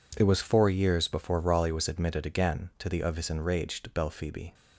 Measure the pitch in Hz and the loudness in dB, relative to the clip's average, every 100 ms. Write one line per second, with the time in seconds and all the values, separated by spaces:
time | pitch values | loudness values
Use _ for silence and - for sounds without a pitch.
0 | _ - 101 95 - 113 104 95 95 87 | _ 2 4 4 4 4 4 4 2 2
1 | - - - 87 87 85 82 80 - 80 | 0 -4 -2 0 4 4 2 0 -4 -2
2 | 85 80 78 85 90 76 90 _ 92 85 | -2 -2 -4 0 0 0 -8 _ -4 -2
3 | 82 82 - 78 82 87 - - - - | -2 -4 -4 -2 0 -2 -2 -8 -6 -4
4 | 78 - 76 - 82 _ _ | -4 -4 -8 -8 -12 _ _